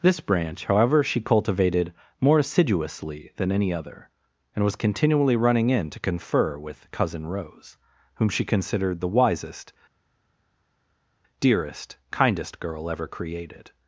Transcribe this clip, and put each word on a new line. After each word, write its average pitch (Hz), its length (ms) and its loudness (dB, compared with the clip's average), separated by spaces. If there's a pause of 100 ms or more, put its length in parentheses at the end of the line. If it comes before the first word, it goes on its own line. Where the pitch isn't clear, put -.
This 180 180 2
branch, 85 460 -2
however, 123 380 4
she - 180 -2
cultivated 92 720 2 (260)
more 151 200 4
assiduously 80 960 -2
than 92 160 0
any 98 220 0
other 80 360 -10 (460)
and 104 100 2
was 101 100 0
continually 139 600 2
running 117 340 2
in 92 220 0
to - 80 -14
confer 87 580 -2
with 76 360 -14
"Cousin 80 340 -2
Rose," 90 500 -10 (380)
whom 110 140 2
she - 160 -2
considered 95 560 -2
the 90 120 -4
wisest, 98 600 0 (1700)
dearest, 90 560 0 (160)
kindest 104 480 0
girl 80 280 -8
ever 80 200 -6
created. 85 640 -12 (160)